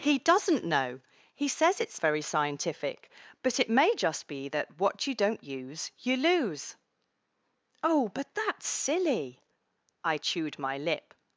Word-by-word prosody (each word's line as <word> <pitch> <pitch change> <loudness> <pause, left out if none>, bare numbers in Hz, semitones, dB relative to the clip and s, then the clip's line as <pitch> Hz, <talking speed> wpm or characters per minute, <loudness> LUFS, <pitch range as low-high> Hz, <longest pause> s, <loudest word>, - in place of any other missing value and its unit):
"He 290 0 +4
doesn't 335 - +4
know. 130 -5 0 0.3
He 285 - -2
says 330 +8 +3
it's 460 -1 -4
very 150 -1 +2
scientific, 150 - -2 0.3
but 255 0 +1
it 250 - +3
may 285 - +6
just 165 - -1
be 140 -2 -7
that 150 +3 -4
what 200 +8 +1
you 275 - -1
don't 210 -1 0
use, 135 +3 -7
you 255 +1 +1
lose." 260 - +1 1.1
"Oh, 305 -7 +4
but 275 +8 -7
that's 425 -2 -2
silly." 275 - 0 0.6
I 160 -2 +2
chewed 155 -3 -2
my 135 -1 -3
lip. 155 +3 -3
210 Hz, 150 wpm, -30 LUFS, -, 1.1 s, may